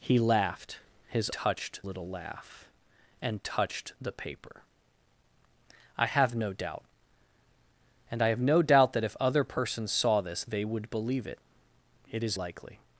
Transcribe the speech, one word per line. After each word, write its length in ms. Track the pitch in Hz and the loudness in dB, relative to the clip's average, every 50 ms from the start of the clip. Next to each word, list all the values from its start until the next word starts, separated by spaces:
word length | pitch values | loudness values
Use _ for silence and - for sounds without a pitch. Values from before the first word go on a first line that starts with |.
"He 180 | - - 127 120 | 2 4 4 4
laughed, 600 | 113 113 113 107 98 90 - - - - - - - _ _ - _ | 6 6 4 4 2 0 -4 -8 -14 -18 -18 -18 -20 _ _ -20 _
his 240 | - - 117 107 - | -2 -2 -2 -2 -2
touched 480 | - - - 107 95 - - - - - | -6 -2 -2 -2 -2 -2 -6 -12 -12 -12
little 260 | - 98 92 90 87 | -10 -10 -8 -8 -8
laugh, 640 | 92 92 87 85 78 76 - - - - - - - _ _ _ _ _ _ _ _ _ _ | -8 -8 -10 -10 -10 -12 -12 -14 -20 -20 -20 -20 -20 _ _ _ _ _ _ _ _ _ _
and 240 | - 123 110 104 - | -4 -4 -4 -4 -6
touched 480 | - - - 101 - - - - - - _ | -4 0 0 0 0 -2 -10 -12 -12 -16 _
the 120 | - 98 | -10 -10
paper. 500 | - - - 78 69 - - - - - - _ _ _ _ _ _ _ _ _ _ _ _ _ _ _ _ _ _ _ _ _ - - - - _ | -8 -8 -10 -10 -10 -12 -16 -20 -20 -20 -20 _ _ _ _ _ _ _ _ _ _ _ _ _ _ _ _ _ _ _ _ _ -20 -20 -20 -14 _
"'I 80 | - 117 | -2 -2
have 280 | 117 - 147 135 120 120 | 2 4 4 4 4 2
no 200 | 113 110 101 95 | -2 -2 -2 -4
doubt. 300 | - 92 82 78 - - _ _ _ _ _ _ _ _ _ _ _ _ _ _ _ _ _ _ _ _ _ _ _ _ - | -4 -6 -6 -6 -10 -14 _ _ _ _ _ _ _ _ _ _ _ _ _ _ _ _ _ _ _ _ _ _ _ _ -8
And 120 | 117 113 | -2 0
I 80 | 117 113 | 2 2
have 100 | 113 117 | 2 2
no 220 | 123 131 151 175 | 2 4 4 4
doubt 320 | 160 139 143 135 131 127 - | 6 8 8 8 8 6 4
that 100 | 117 110 | -2 -2
if 140 | 113 - - | -2 -2 0
other 240 | 139 131 139 151 135 | 0 2 2 2 0
persons 480 | - - - 123 - - 117 110 101 | 0 -2 -4 -4 -4 -4 -6 -4 -4
saw 300 | - - - 120 107 104 | -2 0 2 4 4 4
this, 240 | 92 87 87 - - | 2 -2 -8 -8 -6
they 160 | - 110 104 104 | -4 -2 -2 -2
would 260 | 107 113 110 104 - | -2 -2 -4 -4 -4
believe 360 | - 110 110 120 131 131 101 | -6 -4 -2 -2 -2 -4 -4
it. 140 | 76 62 - _ _ _ _ _ _ _ _ _ _ _ _ _ - | -8 -12 -14 _ _ _ _ _ _ _ _ _ _ _ _ _ -8
It 140 | - 113 117 | -6 -4 -2
is 140 | 110 104 | -2 -4
likely. 480 | 95 90 87 87 - - - - - _ _ _ | -4 -6 -8 -8 -12 -16 -16 -18 -18 _ _ _